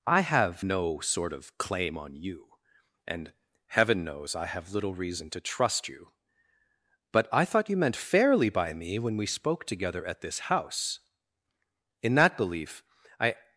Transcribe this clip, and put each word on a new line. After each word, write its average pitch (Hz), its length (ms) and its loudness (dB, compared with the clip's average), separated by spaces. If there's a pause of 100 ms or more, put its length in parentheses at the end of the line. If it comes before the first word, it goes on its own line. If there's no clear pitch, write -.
I 170 140 4
have 110 440 2
no 90 360 0
sort 85 340 -2
of - 240 -14
claim 90 400 -4
on 73 180 -12
you. 87 420 -12 (500)
And, 82 260 -8 (400)
Heaven 110 300 4
knows, 73 320 -8
I 85 120 -6
have 87 260 -10
little 101 220 -2
reason 87 340 -6
to 90 100 -10
trust - 480 -2
you. 67 200 -16 (1040)
But 113 200 4
I 139 140 4
thought 214 240 0
you 202 80 0
meant 151 220 2
fairly 214 500 4
by 87 240 0
me 82 260 -4
when 113 200 -2
we 104 80 -2
spoke - 400 -4
together 87 400 -4
at 85 160 -6
this - 180 -8
house. - 600 -4 (1000)
In 117 120 0
that 160 240 6
belief, 85 440 -4 (380)
I 113 160 0 (220)